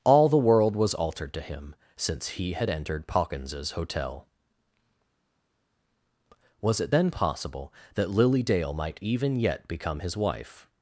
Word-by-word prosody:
All 150 +4 +9
the 155 - +6
world 115 -5 +6
was 105 -1 +2
altered 80 -1 -4
to - - -6
him 70 0 -12 0.2
since - - -3
he 90 -1 -4
had 80 - -1
entered 75 0 -4
Pawkins's 70 +2 -2
Hotel. 85 0 -6 2.3
Was 110 0 +2
it - - -3
then 170 +5 +4
possible 70 - -4 0.2
that - - -1
Lily 125 +5 +4
Dale 85 -10 0
might 80 +1 -6
even 125 +5 0
yet 115 -2 -1
become 80 -2 -5
his 90 +2 -5
wife? 105 -1 -4
95 Hz, 145 wpm, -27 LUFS, 75-120 Hz, 2.3 s, All